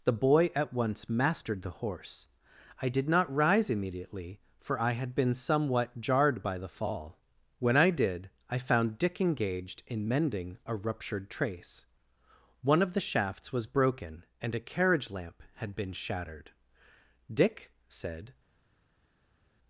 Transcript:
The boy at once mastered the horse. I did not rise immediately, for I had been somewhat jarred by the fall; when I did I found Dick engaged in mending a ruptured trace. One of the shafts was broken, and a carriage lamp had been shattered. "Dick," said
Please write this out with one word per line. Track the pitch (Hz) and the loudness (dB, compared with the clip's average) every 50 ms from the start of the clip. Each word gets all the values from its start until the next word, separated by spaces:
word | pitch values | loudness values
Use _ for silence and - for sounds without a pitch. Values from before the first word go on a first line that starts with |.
| _ | _
The | 135 117 | 0 0
boy | 104 131 135 143 160 175 170 - | 2 4 6 6 6 4 4 2
at | - - - 131 | -2 -2 -2 0
once | 120 117 110 104 - - - | 0 0 0 -2 -4 -4 -2
mastered | 113 117 131 151 165 - - - 107 95 | 0 2 2 2 0 0 -4 -4 -6 -4
the | - 92 82 | -4 -8 -6
horse. | - - 107 92 - - - - - - _ _ _ _ _ - - - - - - | -4 -4 -4 -4 -6 -10 -12 -12 -12 -12 _ _ _ _ _ -20 -20 -20 -20 -10 -4
I | 131 131 | -4 -2
did | 127 135 135 | 0 0 0
not | 151 160 180 180 - 135 | 4 2 2 2 2 0
rise | 143 151 160 190 226 214 - | 2 4 4 4 4 4 2
immediately, | 117 104 98 95 90 90 90 - - 95 87 87 101 - _ _ _ _ | 0 0 -2 -4 -6 -8 -10 -8 -10 -10 -8 -10 -12 -14 _ _ _ _
for | _ - 139 113 | _ -4 0 0
I | 113 120 120 | 2 0 0
had | 117 131 127 127 | 0 -4 -2 0
been | 147 127 123 123 | 2 2 2 2
somewhat | - - - 156 151 151 139 123 120 120 - - 120 | 0 0 0 2 2 2 2 2 0 0 -2 -6 -8
jarred | 110 - 131 135 147 147 131 104 | -2 2 4 4 4 4 2 0
by | 98 104 92 | -4 -4 -4
the | 92 92 90 | -4 -8 -10
fall; | - - 110 95 104 85 78 78 - _ _ _ _ _ _ _ _ _ | -6 -4 -4 -2 -2 -4 -8 -12 -16 _ _ _ _ _ _ _ _ _
when | 123 120 120 | 2 4 6
I | 143 160 185 | 6 6 4
did | 175 151 120 98 90 87 95 95 _ _ _ - | 4 2 2 2 2 -4 -8 -12 _ _ _ -6
I | 123 | -6
found | 127 - - 123 117 117 113 110 | -6 0 2 4 4 4 2 0
Dick | - 170 175 175 - | 0 0 0 0 2
engaged | 190 175 156 120 107 98 92 92 92 92 - - _ | 0 0 2 2 0 -2 -2 -4 -6 -8 -14 -16 _
in | - 123 110 104 | -6 -4 -4 -2
mending | 107 120 143 165 143 107 95 87 90 92 - _ | 0 0 2 2 0 0 -4 -6 -8 -10 -12 _
a | - 117 | -6 -6
ruptured | 104 95 113 107 - - - 107 98 98 - | -4 -4 -4 -4 -4 -6 -6 -6 -6 -6 -8
trace. | - - 147 113 92 82 - - - - - _ _ _ _ _ _ _ _ _ _ _ _ _ _ _ | -4 -4 -4 -4 -4 -10 -12 -12 -12 -12 -14 _ _ _ _ _ _ _ _ _ _ _ _ _ _ _
One | - 131 151 165 | 2 4 4 4
of | 196 185 175 | 4 2 0
the | 202 | -4
shafts | - - - 123 104 95 95 - - - | -4 0 0 0 0 0 -4 -8 -12 -4
was | - 123 110 | -4 -4 -4
broken, | - - 139 131 131 127 - 92 82 78 82 - _ _ _ | 0 2 2 2 2 2 -2 -10 -12 -12 -14 -18 _ _ _
and | - 117 107 | -6 -4 -4
a | 117 | -6
carriage | 113 - - 175 185 185 180 147 120 - | -8 -8 -2 0 2 2 2 2 0 -6
lamp | 101 92 87 82 - _ - - _ | -8 -8 -10 -10 -16 _ -20 -20 _
had | - 117 104 98 | -10 -10 -8 -6
been | - 101 92 | -6 -6 -6
shattered. | 90 - - - 101 90 87 82 78 76 - - _ _ _ _ _ _ _ _ _ _ _ _ _ _ _ - | -6 -8 -6 -6 -6 -6 -6 -8 -12 -16 -18 -20 _ _ _ _ _ _ _ _ _ _ _ _ _ _ _ -8
"Dick," | 113 110 165 226 - - - - _ _ _ _ | 2 2 2 2 2 -6 -20 -20 _ _ _ _
said | - - - 87 80 82 104 - - _ _ _ _ _ _ _ _ _ _ _ _ _ _ _ _ _ _ _ _ _ _ _ _ _ _ | -10 -8 -8 -8 -10 -10 -14 -18 -20 _ _ _ _ _ _ _ _ _ _ _ _ _ _ _ _ _ _ _ _ _ _ _ _ _ _